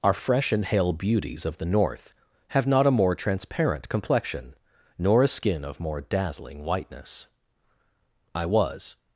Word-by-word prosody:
Our 100 - +5
fresh 130 +6 +1
and 105 -2 +1
hale 95 -3 +2
beauties 95 -3 -2
of 80 0 -5
the - - -5
North 100 +1 0 0.4
have 135 - +2
not 135 0 +5
a - - +7
more 95 -8 +4
transparent 95 +1 -2
complexion, 65 +3 -2 0.4
nor 100 +7 +5
a 135 - +6
skin 95 - +1
of 70 0 -9
more 80 -3 -5
dazzling 75 -3 -4
whiteness." 90 +4 -4 1.1
"I 85 0 -3
was 100 - 0
95 Hz, 150 wpm, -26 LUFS, 80-110 Hz, 1.1 s, a